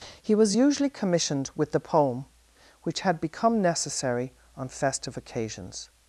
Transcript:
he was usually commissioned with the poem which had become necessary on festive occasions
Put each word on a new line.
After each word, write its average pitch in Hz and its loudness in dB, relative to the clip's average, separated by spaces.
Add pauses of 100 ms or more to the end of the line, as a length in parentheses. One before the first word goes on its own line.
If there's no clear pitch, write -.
(200)
he 214 2
was 208 4
usually 277 4
commissioned 165 0
with 151 0
the 147 0
poem 139 2 (580)
which - -6
had 180 0
become 226 0
necessary 131 -2 (220)
on 131 -8
festive - -4
occasions 107 -10 (180)